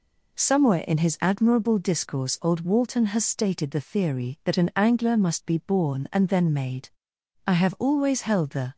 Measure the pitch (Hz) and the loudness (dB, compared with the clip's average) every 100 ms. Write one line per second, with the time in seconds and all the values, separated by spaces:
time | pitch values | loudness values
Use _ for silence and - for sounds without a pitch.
0 | _ _ _ - - 277 269 170 - 156 | _ _ _ -8 0 4 4 2 0 0
1 | 170 - 180 202 226 240 214 214 185 160 | 0 0 -2 2 2 2 2 0 0 -4
2 | - 139 131 - 170 170 175 214 240 247 | -4 -4 -4 -2 -2 -2 0 0 0 0
3 | 214 214 - - 202 175 143 156 - 208 | 0 -2 -4 -2 -2 -2 -4 -4 -4 -2
4 | 175 127 123 139 - 170 170 - 214 240 | -2 -2 -6 -6 -2 0 0 2 2 2
5 | 233 226 185 - - 165 - 190 156 135 | 0 2 0 -2 -4 -4 0 0 0 -4
6 | 139 196 190 190 170 147 131 127 - _ | -4 0 2 2 2 0 -2 -6 -10 _
7 | _ _ _ _ - 175 185 185 254 294 | _ _ _ _ -2 2 2 0 0 0
8 | 277 262 208 202 147 139 127 | 0 -2 0 0 0 -4 -6